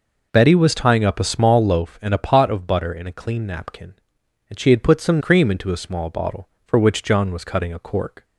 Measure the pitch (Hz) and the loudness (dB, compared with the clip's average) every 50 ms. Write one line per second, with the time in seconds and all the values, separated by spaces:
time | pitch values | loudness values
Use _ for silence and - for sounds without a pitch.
0 | _ _ _ _ _ _ - 110 120 143 175 180 165 156 - - - 123 117 110 | _ _ _ _ _ _ 2 4 6 6 6 4 4 2 0 0 0 2 2 2
1 | 107 101 - - 95 - - - 113 113 117 120 110 101 87 85 87 - - - | 2 0 -2 -2 -6 -6 0 2 4 4 4 4 4 2 0 0 -2 -6 -12 -10
2 | - 104 101 95 - - 135 135 135 117 107 98 90 87 95 - 80 87 85 85 | -4 -4 -4 -4 0 2 2 2 2 2 -2 -8 -4 -4 -4 -4 -4 -6 -10 -10
3 | 90 92 - - - 113 117 117 113 98 90 - - - - - 87 90 - _ | -12 -14 -14 -10 -10 -8 -6 -6 -6 -8 -10 -10 -12 -16 -18 -18 -20 -20 -20 _
4 | _ _ _ _ _ _ _ _ _ _ - - - 139 123 113 - - 160 - | _ _ _ _ _ _ _ _ _ _ -16 -2 2 2 2 4 4 2 2 2
5 | - - 170 156 - - 170 185 156 107 95 90 - 95 90 - - - 92 85 | 2 0 0 0 2 2 2 2 4 2 0 -2 -4 -6 -6 -6 -8 -10 -8 -8
6 | 82 82 - 92 90 87 85 92 98 _ _ _ _ _ - 120 107 110 104 - | -8 -6 -6 -6 -6 -6 -8 -10 -18 _ _ _ _ _ 0 4 4 2 2 0
7 | - - 107 101 101 95 90 85 - - - 92 87 87 85 85 - - - 98 | -2 0 0 0 0 -2 -6 -8 -10 -6 -6 -6 -4 -6 -8 -12 -10 -6 -6 -6
8 | 90 - _ - _ _ _ | -6 -6 _ -18 _ _ _